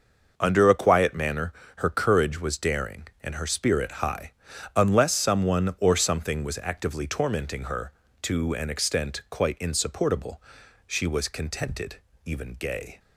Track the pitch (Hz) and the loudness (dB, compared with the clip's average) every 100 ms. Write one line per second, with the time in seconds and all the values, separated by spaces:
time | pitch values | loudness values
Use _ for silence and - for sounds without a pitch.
0 | _ _ _ _ 92 92 101 98 - 90 | _ _ _ _ 2 6 8 8 6 6
1 | 92 80 76 73 85 - - - 85 - | 4 0 -4 -2 -6 -10 -20 -4 -4 0
2 | - 98 76 80 82 - 82 73 58 50 | 4 4 4 -2 -6 -4 -4 -4 -6 -12
3 | 80 _ - 76 80 - 127 78 64 - | -20 _ -10 -8 -6 -2 0 0 -2 -4
4 | 73 - - _ - - - - 101 104 | -4 -4 -12 _ -20 -18 -2 2 6 6
5 | 147 - - 98 92 90 92 - 95 90 | 4 2 2 2 2 2 0 2 4 4
6 | - 85 82 78 73 73 90 - 85 78 | 2 -2 -2 -4 -4 -6 -8 -4 -6 -4
7 | 73 - 147 90 73 65 65 64 - _ | -6 -2 -2 -2 -4 -8 -6 -8 -8 _
8 | _ _ - 87 82 67 76 73 - 85 | _ _ -4 -2 0 -2 -4 -4 -2 0
9 | 71 - - - 82 - 87 80 - - | -2 -8 -14 -2 -2 0 -4 -2 -4 -2
10 | 165 87 - - - - - _ _ - | 0 0 -4 -14 -20 -20 -20 _ _ -4
11 | 87 76 71 - 78 - - - 62 - | -2 -2 -4 -6 -8 -6 -6 -6 -10 -12
12 | _ _ - 71 64 62 71 60 - - | _ _ -8 -8 -8 -8 -8 -8 -12 -20
13 | _ | _